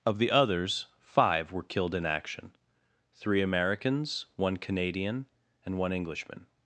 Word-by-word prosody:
Of 110 -3 +1
the 120 +2 +3
others 95 -9 +4
five 80 0 +3
were 90 -1 -5
killed 90 +1 -2
in 90 -3 -2
action 75 -1 -4 0.6
three 100 -2 +1
Americans, 100 +11 0
one 95 0 0
Canadian, 95 +7 -2 0.4
and 95 +1 -5
one 95 0 0
Englishman. 90 -3 -6
95 Hz, 135 wpm, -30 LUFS, 90-105 Hz, 0.6 s, others